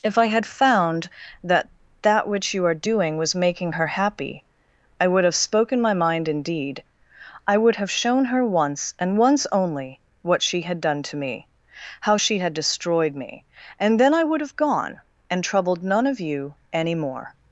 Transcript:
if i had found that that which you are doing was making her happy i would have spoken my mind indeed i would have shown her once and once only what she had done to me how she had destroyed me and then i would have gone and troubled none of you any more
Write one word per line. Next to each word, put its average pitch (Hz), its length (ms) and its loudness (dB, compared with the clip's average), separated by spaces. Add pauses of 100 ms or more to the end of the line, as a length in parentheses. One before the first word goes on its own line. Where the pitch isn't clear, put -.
if 214 140 0
i 233 80 6
had 220 220 0
found 175 600 2 (360)
that 175 260 2 (320)
that 214 260 4
which 202 280 -4
you 185 100 0
are 165 240 0
doing 175 300 0
was 160 180 -2
making 175 380 -2
her 160 140 -2
happy 185 580 -4 (520)
i 185 100 2
would 180 180 4
have 170 100 2
spoken 233 460 0
my 226 100 2
mind 165 340 0
indeed 147 560 -4 (640)
i 202 120 4
would 226 180 4
have 196 140 -6
shown 254 340 0
her 254 220 0
once 151 520 -2
and 185 200 0
once 269 340 4
only 147 480 -4 (220)
what 175 200 0
she 175 200 -4
had 175 180 -6
done 147 220 -2
to 147 160 -10
me 135 300 -8 (520)
how 208 160 2
she 208 240 0
had 180 160 -2
destroyed 156 600 -2
me - 280 -12 (360)
and 220 200 4
then 277 140 6
i 330 80 2
would 311 200 0
have - 140 -10
gone 190 440 -2 (320)
and 180 120 -2
troubled 180 380 0
none 196 240 0
of 277 140 -2
you 147 340 -6 (180)
any 165 220 -2
more 131 400 -6 (180)